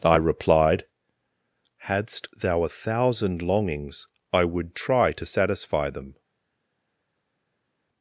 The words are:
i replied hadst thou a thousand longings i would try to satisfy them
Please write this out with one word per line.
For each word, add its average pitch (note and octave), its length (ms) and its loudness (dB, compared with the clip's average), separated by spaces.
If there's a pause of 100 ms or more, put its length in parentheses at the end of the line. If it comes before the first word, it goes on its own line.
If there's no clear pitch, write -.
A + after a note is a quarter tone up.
i E2 140 6
replied D#2+ 680 2 (920)
hadst - 580 -6
thou F2 260 0
a E2 60 -2
thousand A2 720 -2
longings F2 640 -2 (240)
i F2+ 140 4
would E2+ 300 -4
try A#2+ 380 2
to - 120 -8
satisfy F#2 640 -2
them C2+ 280 -12 (1800)